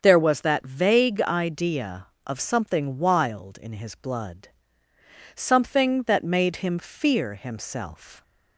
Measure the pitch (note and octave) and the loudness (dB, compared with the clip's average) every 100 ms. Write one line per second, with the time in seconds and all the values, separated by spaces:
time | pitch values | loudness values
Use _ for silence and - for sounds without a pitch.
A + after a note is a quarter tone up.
0 | G3+ F3 D#3+ D3 D#3+ D3 C3 C3 F#3 A#3+ | 8 8 6 2 0 -2 -4 -2 4 4
1 | B3+ G3 - F3 E3+ D3+ E3+ D3+ G#2 F#2 | 2 0 -2 -2 -4 -2 -4 -2 -6 -10
2 | - _ - C#3 - A#3+ G#3+ E3+ C#3+ C3 | -16 _ -10 -8 -2 -2 0 -2 -2 -2
3 | F3+ F3+ B2+ G#2 F#2+ G2 A2+ G#2+ A2+ - | 2 2 2 -4 -14 -14 -12 -10 -12 -10
4 | C3 A#2+ G2+ F2 - _ _ _ _ _ | -6 -6 -6 -12 -20 _ _ _ _ _
5 | _ - - - - B3+ A#3+ C#4 C4 C4 | _ -20 -20 -12 2 2 4 0 2 0
6 | A#3+ G#3 E3+ F3+ F3+ F3 F#3 F3 - - | 2 0 2 0 0 -2 -4 -4 -6 -2
7 | D4+ B3 A#2 G2+ B2+ A2 - B2+ F2 D#2+ | 0 2 -2 -6 -10 -10 -8 -8 -8 -12
8 | - - _ _ _ | -20 -20 _ _ _